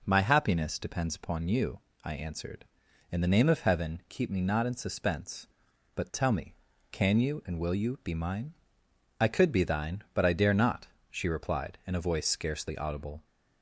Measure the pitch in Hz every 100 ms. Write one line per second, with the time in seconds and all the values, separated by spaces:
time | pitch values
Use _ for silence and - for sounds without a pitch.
0 | - 98 98 147 - 85 78 - 82 -
1 | 85 - - 82 82 120 98 64 _ _
2 | 78 71 78 76 - - - _ _ _
3 | _ 87 87 101 147 160 107 87 80 82
4 | _ - 127 98 92 110 120 123 92 -
5 | 101 76 - - - _ _ _ _ -
6 | - - 131 95 - - _ _ _ -
7 | 95 107 131 151 - 85 85 95 113 131
8 | 90 82 85 98 143 - _ _ _ _
9 | _ _ 113 - 180 107 85 78 76 92
10 | - - 90 85 104 101 117 - - _
11 | _ - 87 80 - 76 67 - - 90
12 | 87 80 - - 80 76 - 76 76 73
13 | 76 76 _ _ _ _